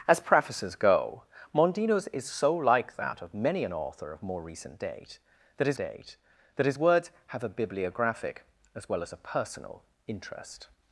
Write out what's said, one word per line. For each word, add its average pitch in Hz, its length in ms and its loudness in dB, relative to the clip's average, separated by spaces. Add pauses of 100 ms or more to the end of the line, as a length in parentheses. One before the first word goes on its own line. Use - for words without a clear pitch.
As 165 120 8
prefaces 123 560 2
go, 76 480 4 (300)
Mondino's 190 600 2
is 127 120 -6
so 156 300 0
like 123 400 2
that - 260 -6
of 87 120 -14
many 139 300 0
an 90 100 -4
author 76 400 -6
of 82 100 -12
more 92 180 -6
recent 82 380 -14
date - 400 -10 (380)
that 139 100 2
his 139 120 -2
date - 400 -8 (380)
that 135 100 2
his 135 120 0
words 170 340 4 (160)
have - 160 -8
a 110 60 -4
bibliographic, 98 920 -2 (300)
as - 160 -14
well 87 140 -2
as - 80 -10
a 87 60 -12
personal, - 680 -8 (240)
interest. - 600 -12 (220)